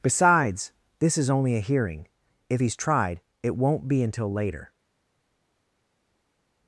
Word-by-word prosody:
Besides, 140 - +4 0.3
this 160 +1 +2
is 145 -5 0
only 135 -3 +2
a - - -1
hearing. 105 - -2 0.4
If 125 +1 0
he's 120 -4 0
tried, 105 - 0 0.2
it 120 0 -2
won't 135 +1 0
be 140 -2 +2
until 110 -3 -3
later." 105 -2 -5
125 Hz, 125 wpm, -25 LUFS, 105-140 Hz, 0.4 s, Besides